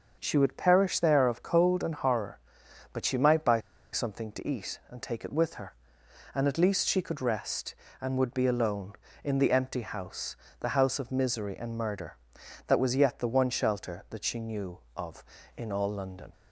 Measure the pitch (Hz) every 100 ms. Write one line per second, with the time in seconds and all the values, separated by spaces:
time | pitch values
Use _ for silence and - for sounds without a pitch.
0 | _ _ - 147 139 - 180 180 196 -
1 | 165 147 127 117 - 170 180 180 165 156
2 | 135 120 101 - _ _ - - - 117
3 | - 123 143 156 139 117 - _ _ -
4 | 117 - 110 - - 123 - - - 123
5 | - 117 - 151 165 - 98 _ _ _
6 | _ - - 139 143 135 185 196 - 190
7 | - 151 127 104 - - - - - -
8 | 131 131 127 131 127 120 113 101 95 -
9 | - - 143 135 135 131 131 127 110 104
10 | 90 - - - - - 120 139 135 -
11 | 123 131 131 117 104 95 117 113 110 98
12 | 85 - _ - - - - 135 127 131
13 | 135 - 120 127 131 - 120 104 - 87
14 | - 113 - 117 113 107 95 90 _ -
15 | 87 87 - - - - 113 101 101 101
16 | 95 90 64 - _